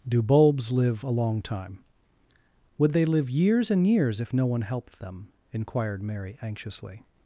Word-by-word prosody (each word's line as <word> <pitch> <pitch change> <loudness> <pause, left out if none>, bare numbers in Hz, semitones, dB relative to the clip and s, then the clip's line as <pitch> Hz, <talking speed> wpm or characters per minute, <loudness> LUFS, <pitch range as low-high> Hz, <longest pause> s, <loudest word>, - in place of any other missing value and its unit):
"Do 120 -1 +1
bulbs 140 -1 +5
live 125 -3 0
a 135 - -4
long 115 -3 -1
time? 95 -3 -10 1.0
Would 150 0 +3
they 165 -1 +3
live 155 -4 0
years 210 - +2
and 185 -4 +3
years 145 - +2
if 120 +2 -7
no 130 0 +2
one 120 -1 -2
helped 120 +3 -8
them?" 95 +1 -15 0.2
inquired 110 -3 -5
Mary 105 +1 -9
anxiously. 105 -1 -11
120 Hz, 165 wpm, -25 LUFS, 105-145 Hz, 1.0 s, bulbs